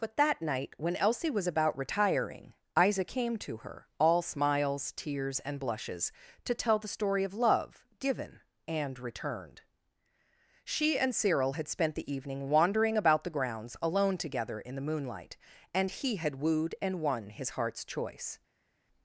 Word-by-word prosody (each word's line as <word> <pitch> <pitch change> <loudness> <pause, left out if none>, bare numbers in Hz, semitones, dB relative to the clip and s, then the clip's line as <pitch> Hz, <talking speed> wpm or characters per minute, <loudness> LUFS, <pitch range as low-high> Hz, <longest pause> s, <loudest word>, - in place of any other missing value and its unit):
But 220 0 -6
that 295 - +4
night, 140 -4 -2
when 170 +3 -1
Elsie 235 +10 +2
was 210 - 0
about 155 -4 +2
retiring, 200 +10 0 0.3
Isa 190 -1 +3
came 235 0 -2
to 115 - -7
her, 115 - -13
all 165 +3 +6
smiles, 145 -3 +1
tears 135 -2 -2
and 145 0 -5
blushes, 110 -9 -2 0.3
to 245 - 0
tell 220 -2 +3
the 210 - -9
story 195 -2 +1
of 195 0 -4
love 235 +1 +2
given 270 -1 -3 0.3
and 150 -5 -3
returned. 125 -1 -7 1.0
She 305 -2 +2
and 260 -1 +2
Cyril 140 - +3
had 155 +1 -5
spent 155 -4 +1
the - - -6
evening 135 0 -5
wandering 205 +9 +5
about 160 -7 +5
the - - -2
grounds 120 -6 -3
alone 195 +3 +2
together 130 - -4
in 125 +2 -10
the 135 +2 -5
moonlight, 145 -5 -5 0.4
and 190 0 +2
he 230 +1 -2
had 150 -4 -2
wooed 160 +3 0
and 190 -3 -2
won 120 -9 -1
his - - -2
heart's - - -3
choice. - - -5
160 Hz, 160 wpm, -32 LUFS, 140-200 Hz, 1.0 s, all